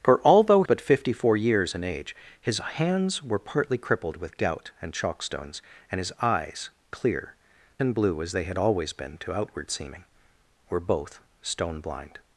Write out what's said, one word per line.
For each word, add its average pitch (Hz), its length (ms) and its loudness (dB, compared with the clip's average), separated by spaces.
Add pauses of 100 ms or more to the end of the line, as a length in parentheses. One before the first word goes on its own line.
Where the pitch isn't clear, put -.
For, 127 220 6
although 202 380 8
but 123 180 2
fifty - 320 2
four 110 240 4
years 107 380 2
in 87 80 -6
age, 82 320 -6 (260)
his 110 200 -2
hands 185 640 -2
were 107 160 -2
partly - 380 -2
crippled 85 400 -2
with 85 200 -10
gout 87 320 -2 (100)
and 82 140 -10
chalkstones, 71 680 -6 (280)
and 95 80 -4
his 90 140 -6 (100)
eyes, 90 480 -2 (220)
clear, - 420 -4 (460)
and 127 160 0
blue 95 260 2
as 85 120 -6
they 92 100 0
had 90 140 -4
always 92 360 2
been 71 260 -12
to - 140 -8
outward 90 380 -6
seeming, 80 320 -10 (680)
were 87 120 0
both 85 400 -2 (200)
stone 85 380 -6
blind. 76 400 -10 (180)